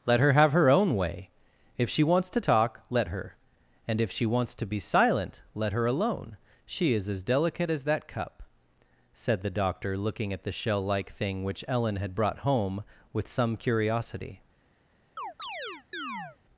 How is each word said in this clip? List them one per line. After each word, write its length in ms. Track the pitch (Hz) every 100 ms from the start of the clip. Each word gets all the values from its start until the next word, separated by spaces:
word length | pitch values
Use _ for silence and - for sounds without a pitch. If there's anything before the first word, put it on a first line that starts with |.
| -
"Let 140 | 120
her 120 | 143
have 220 | 135 151
her 160 | 156 139
own 260 | 147 202
way: 340 | 110 85 90 92 _ _ _ _ -
if 120 | 120
she 160 | -
wants 240 | 151 180 180
to 100 | 233
talk, 460 | 170 113 117 - _
let 180 | 120 95
her, 300 | 92 - - _ _ _ _ -
and 120 | 110
if 120 | 110
she 160 | - 113
wants 260 | 120 120
to 140 | - 101
be 120 | 104
silent, 640 | - 180 240 131 90 - -
let 180 | 104 107
her 140 | 104 117
alone. 500 | 139 226 180 95 101 _ _ -
She 260 | - 165
is 160 | 110 95
as 140 | 95
delicate 480 | 95 131 170 - 170
as 140 | 156
that 220 | 139 151 -
cup," 360 | 117 - - - _ _ _ _ _ _
said 260 | - - 104
the 80 | 98
doctor, 480 | 92 95 - 101 95
looking 380 | 107 - 104
at 100 | 95
the 80 | -
shell 300 | - 113 104
like 300 | 98 98 98
thing 300 | - 101 95
which 200 | 95 95 -
Ellen 300 | 123 117 101
had 180 | 98
brought 260 | 92 104 -
home, 420 | 135 131 98 98 - - _
with 120 | 110 -
some 300 | - 117 113
curiosity. 840 | - 113 107 117 - 90 85 92 _ _ _ _ _ _ _ 1077 906 640 1077 740 480 320 _ - 1077 988 740 605 _